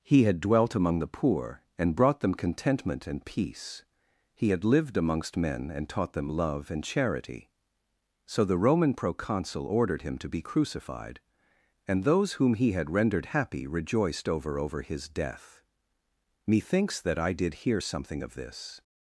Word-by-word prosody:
"He 140 -3 +8
had 100 -6 +2
dwelt 115 +3 +5
among 85 -5 +2
the 80 - -2
poor - - -1 0.2
and 85 -1 +1
brought 135 +3 +5
them 95 -2 +2
contentment 105 - -2
and 70 -1 -7
peace; - - -6 0.5
He 110 - 0
had 95 +1 0
lived 140 +2 +4
amongst 80 +1 -1
men 70 -5 -2
and 75 -1 -6
taught - - -3
them 75 +1 -4
love 75 -4 -2
and 75 -2 -4
charity. - - -3 0.7
So - - +1
the 95 -3 +2
Roman 140 - +5
proconsul 70 - -4
ordered 115 +3 +1
Him 65 - -6
to - - -9
be 85 - -4
crucified, 150 - -3 0.7
and 95 -1 +1
those 185 - +4
whom 125 -4 +4
He 125 0 +3
had 80 -6 -3
rendered 105 +4 +1
happy 65 -1 -2
rejoiced 85 +4 -1
over 75 -2 -2
over 75 +1 -4
His 70 +1 -8
death." 80 -5 -8 0.9
"Methinks 185 - +2
that - - -1
I 85 +3 +1
did 85 -4 -3
hear - - +1
something - - -5
of - - -10
this. - - -11
90 Hz, 165 wpm, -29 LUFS, 75-115 Hz, 0.9 s, He